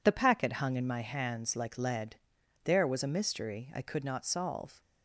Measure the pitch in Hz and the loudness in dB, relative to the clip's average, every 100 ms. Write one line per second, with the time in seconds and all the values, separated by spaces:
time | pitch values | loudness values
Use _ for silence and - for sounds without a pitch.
0 | - - 254 233 123 113 135 127 127 120 | 4 6 4 4 2 0 0 0 0 -4
1 | 113 143 123 117 113 117 117 - 127 117 | -4 -2 -2 -2 -4 -4 -4 -2 0 0
2 | 110 - _ _ _ _ - 185 151 131 | -4 -12 _ _ _ _ 2 4 4 2
3 | 139 165 214 - 110 104 131 143 - 151 | 0 0 -2 -2 -4 -6 -6 -8 -4 -4
4 | 139 131 - 175 180 - - - _ _ | -2 -4 -2 -2 -2 -4 -8 -14 _ _